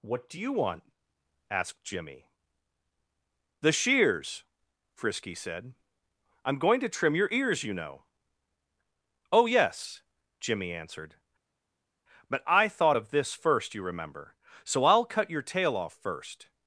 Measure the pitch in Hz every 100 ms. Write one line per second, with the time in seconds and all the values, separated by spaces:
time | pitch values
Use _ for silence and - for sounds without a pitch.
0 | 104 123 - 165 240 254 107 87 _ _
1 | _ _ _ _ _ 98 90 - - 95
2 | 76 65 _ _ _ _ _ _ _ _
3 | _ _ _ _ _ _ 156 151 247 269
4 | 170 85 - - _ _ _ _ _ -
5 | 110 - 95 82 90 85 123 - _ _
6 | _ _ _ _ 135 139 165 254 247 -
7 | 165 160 202 247 269 165 107 92 78 67
8 | _ _ _ _ _ _ _ _ _ _
9 | _ _ _ 214 233 240 131 - - -
10 | _ _ _ _ - 107 90 85 80 -
11 | 78 _ _ _ _ _ _ _ _ _
12 | _ - _ 135 - 185 214 - 160 127
13 | 110 143 135 - 160 127 - 107 90 87
14 | 80 71 71 _ _ - - 135 147 214
15 | 233 220 202 160 - 185 175 107 82 -
16 | 101 73 - - - _